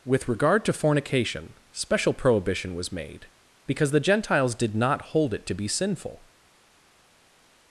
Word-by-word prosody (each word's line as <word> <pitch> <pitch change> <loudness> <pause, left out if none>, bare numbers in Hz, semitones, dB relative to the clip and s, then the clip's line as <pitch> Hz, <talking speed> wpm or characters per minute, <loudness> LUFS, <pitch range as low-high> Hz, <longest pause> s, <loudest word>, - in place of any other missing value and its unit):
With 130 +1 0
regard 150 - +3
to 175 - +2
fornication 145 -7 0 0.2
special - - 0
prohibition 95 -6 0
was 90 +2 -6
made, 80 -6 -11 0.4
because 140 +1 0
the 150 - +5
Gentiles 150 - +2
did 115 -2 -2
not 120 +3 0
hold 155 -3 +2
it - - -6
to - - -4
be 100 +2 -6
sinful. 185 - -3
130 Hz, 140 wpm, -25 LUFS, 105-150 Hz, 0.4 s, the